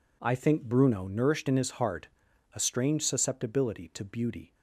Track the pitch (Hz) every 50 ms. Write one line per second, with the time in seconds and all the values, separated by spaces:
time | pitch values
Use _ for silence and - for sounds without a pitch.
0 | _ _ _ _ - 117 127 127 - 156 151 165 151 113 120 123 139 135 113 95
1 | 92 95 98 110 123 143 156 151 - 143 131 131 127 - - - 123 107 87 85
2 | - - _ _ _ _ _ _ _ _ _ 110 - - - 123 123 143 156 147
3 | - - 143 127 - - 127 - - 113 - 135 135 117 95 - 87 - _ -
4 | 107 98 - 113 120 117 110 85 82 _ _ _